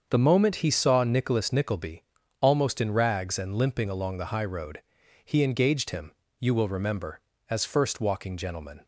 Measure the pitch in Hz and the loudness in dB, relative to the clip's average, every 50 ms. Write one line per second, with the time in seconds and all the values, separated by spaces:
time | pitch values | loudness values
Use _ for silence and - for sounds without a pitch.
0 | _ _ - 120 127 143 175 196 208 214 196 - - 156 135 - - 143 127 127 | _ _ 2 4 6 6 6 6 4 2 0 0 0 0 0 2 4 4 4 4
1 | 123 120 120 131 - - 123 110 - - - 131 147 - 110 82 82 80 80 - | 4 4 2 0 2 2 0 0 0 0 -2 -2 0 -2 -4 -4 -4 -10 -10 -14
2 | _ _ _ _ _ _ _ _ - 135 143 147 143 123 - - 117 107 104 113 | _ _ _ _ _ _ _ _ 4 4 4 4 2 0 0 -2 -2 0 2 2
3 | 117 117 107 95 95 92 - - 95 95 98 110 127 139 - - 113 98 95 92 | 2 2 0 -2 -4 -4 -6 -6 -4 -4 -2 0 0 0 0 -2 -4 -4 -4 -4
4 | 95 95 95 90 87 85 104 110 110 98 90 87 78 76 80 - _ _ _ _ | -4 -4 -4 -6 -6 -4 -4 -4 -4 -4 -6 -6 -8 -8 -12 -16 _ _ _ _
5 | _ _ _ _ _ - - 147 143 131 123 120 123 139 151 139 - - - 82 | _ _ _ _ _ -2 2 2 2 2 2 2 2 2 2 0 -2 -6 -6 -8
6 | 76 78 _ _ _ _ _ _ 120 123 123 113 110 95 98 92 98 104 104 98 | -10 -12 _ _ _ _ _ _ -2 0 2 2 0 0 -2 -2 -2 -2 -2 -4
7 | 87 80 76 - _ _ _ _ _ _ 113 107 - - - 147 139 - - - | -6 -8 -10 -14 _ _ _ _ _ _ -4 -4 -4 -2 0 0 0 0 -2 -2
8 | 113 104 98 - - 98 92 85 95 90 85 82 76 73 73 78 - | -2 -2 -2 -2 -6 -10 -8 -6 -8 -8 -8 -8 -12 -12 -16 -18 -20